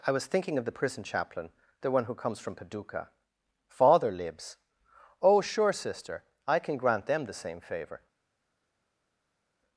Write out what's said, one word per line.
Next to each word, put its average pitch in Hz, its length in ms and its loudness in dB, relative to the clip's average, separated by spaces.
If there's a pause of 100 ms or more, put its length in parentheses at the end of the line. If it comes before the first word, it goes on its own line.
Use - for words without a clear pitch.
"I 143 60 2
was 135 140 -2
thinking 185 320 0
of 120 80 -2
the 113 60 -2
prison 123 320 -4
chaplain, 87 480 -6 (300)
the 135 100 -2
one 127 140 4
who 120 80 -8
comes 110 260 -4
from 98 160 -8
Paducah." 95 540 -10 (580)
"Father 135 440 6
Libs? 87 460 -10 (640)
Oh, 196 200 8
sure, 208 300 2
Sister, - 520 -8 (240)
I 160 120 2
can 151 180 -4
grant 117 280 2
them 147 200 0
the 98 80 -10
same 85 260 -8
favor. 80 420 -10 (1800)